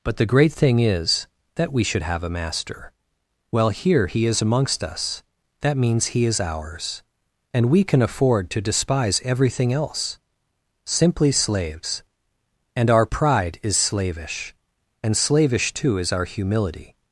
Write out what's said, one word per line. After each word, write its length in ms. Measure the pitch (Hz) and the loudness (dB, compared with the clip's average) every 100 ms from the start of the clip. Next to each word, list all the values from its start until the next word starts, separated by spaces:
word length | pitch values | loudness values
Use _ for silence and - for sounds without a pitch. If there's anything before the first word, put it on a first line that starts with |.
But 140 | - - | -6 -2
the 80 | |
great 260 | 110 127 156 | 2 6 4
thing 280 | - 147 120 | 4 2 4
is, 480 | 117 90 82 - - _ _ | 2 0 0 -2 -4 _ _
that 160 | - 165 | -6 -2
we 120 | 135 | 0
should 200 | 104 95 | 0 -2
have 200 | 80 85 | -2 -4
a 80 | 85 | -4
master. 640 | 85 82 - - - - _ _ _ _ _ _ | -4 -6 -6 -8 -12 -14 _ _ _ _ _ _
Well, 180 | 117 113 | 0 0
here 360 | 101 180 160 | 0 2 2
he 220 | 90 113 113 | 2 0 0
is 160 | 107 | 2
amongst 420 | 107 123 139 - | 2 2 0 -2
us; 380 | 80 82 - - _ _ _ _ | -6 -8 -8 -10 _ _ _ _
that 160 | 147 139 | -4 0
means 320 | 120 113 - | 2 2 0
he 160 | 123 | 0
is 160 | 117 110 | 0 0
ours, 600 | 87 80 78 80 - - _ _ _ _ _ | -4 -6 -10 -10 -10 -12 _ _ _ _ _
and 180 | 123 120 | 0 4
we 120 | 180 | 4
can 200 | 196 139 | 4 2
afford 480 | 113 - 135 113 90 | 2 2 2 2 0
to 100 | 113 | -4
despise 600 | 107 - - 135 113 - | -2 -4 -2 -2 0 -2
everything 480 | 127 127 135 - 123 | -2 0 0 2 0
else! 460 | 135 151 - - - _ _ _ _ _ _ | 0 -4 -6 -8 -10 _ _ _ _ _ _
Simply 480 | - - 170 175 147 | -6 2 2 4 2
slaves! 680 | 127 - 101 82 78 - - _ _ _ _ _ _ _ - | 2 0 -2 -4 -8 -8 -8 _ _ _ _ _ _ _ 0
And 140 | 117 | 4
our 160 | 113 110 | 4 4
pride 520 | - 151 123 87 - | 0 2 2 -2 -4
is 140 | 110 98 | -2 -2
slavish, 760 | - 104 92 80 78 - - _ _ _ _ _ | 0 -2 -4 -6 -10 -10 -12 _ _ _ _ _
and 140 | 110 104 | -2 0
slavish 560 | - 147 151 117 - | 2 2 4 2 -2
too 260 | - 147 95 | -2 0 0
is 140 | 87 | -2
our 120 | 92 | -2
humility. 720 | 87 - 95 110 98 - - _ _ | -4 -4 -2 0 -2 -6 -18 _ _